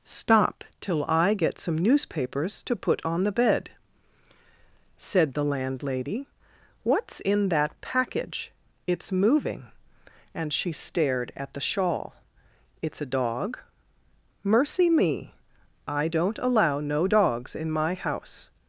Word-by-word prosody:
"Stop 225 -2 +3 0.2
till 160 -7 -1
I 165 +5 +4
get 185 -7 -1
some 165 -2 -1
newspapers 165 - 0
to 245 - -1
put - - -1
on 165 +3 0
the 205 - +1
bed," 240 +4 +2 1.3
said 165 - +2
the 145 +1 -1
landlady 135 - -3 0.6
"what's - - 0
in 200 0 +1
that 150 -3 0
package? 255 - -2 0.4
It's 180 +2 -2
moving," 215 +11 +2 0.7
and 160 -3 -4
she 175 +4 0
stared 135 -6 0
at 140 0 -8
the - - -7
shawl. 180 +1 -1 0.7
"It's 155 -1 -5
a - - -2
dog." 130 - -2 0.8
"Mercy 275 - +4
me! 330 -2 +2 0.5
I 145 +2 0
don't 170 +6 0
allow 215 - +3
no 150 +4 0
dogs 180 - +2
in 160 0 -4
my 155 +2 0
house." 185 - -3
165 Hz, 125 wpm, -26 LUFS, 145-210 Hz, 1.3 s, I